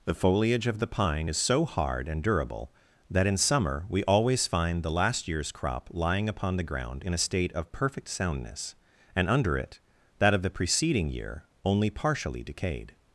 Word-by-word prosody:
'The 85 - -1
foliage 110 +7 +3
of 110 -3 -1
the 115 - 0
pine 80 -6 -1
is 80 -1 -3
so 130 - +4
hard 70 - -3
and 80 0 -4
durable 75 - -1 0.4
that 95 +1 +3
in 100 -1 +3
summer 90 - +3
we 95 -1 0
always 115 +6 +4
find 85 -1 -1
the 80 - -2
last 95 +7 +1
year's 80 -4 -3
crop - - -6
lying 90 +5 0
upon 100 -3 -3
the 90 - -2
ground 65 -3 -7
in 90 - -3
a - - -2
state 90 +1 +1
of 85 -1 -6
perfect 135 0 -3
soundness, 75 -11 -4 0.4
and 90 +1 +2
under 125 - +3
it 65 - -7 0.4
that 105 0 +6
of 100 - +1
the 95 - -1
preceding 95 - +2
year 60 -2 -9 0.2
only 100 +3 +3
partially 130 - -2
decayed.'" - - -7
90 Hz, 185 wpm, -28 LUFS, 80-105 Hz, 0.4 s, that